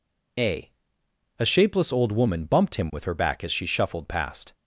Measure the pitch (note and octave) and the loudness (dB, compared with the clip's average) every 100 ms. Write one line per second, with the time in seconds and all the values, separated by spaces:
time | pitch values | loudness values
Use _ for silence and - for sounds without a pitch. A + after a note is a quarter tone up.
0 | _ _ _ - A#2 D2+ - _ _ _ | _ _ _ -2 -2 -2 -10 _ _ _
1 | _ _ _ _ A#2 - G#3 F#3+ E3 B2 | _ _ _ _ 2 4 4 2 0 2
2 | A#2+ G#2+ A#2+ E2+ D#2 D#3 G3 - E2 D2 | 2 2 2 0 2 2 2 0 -4 -4
3 | - E2 E2 C2+ E2+ - F2 - G2 E2+ | -6 0 0 0 -4 -4 -2 -2 -2 -4
4 | D#2+ F2 C#2 - - _ | -6 -6 -6 -8 -12 _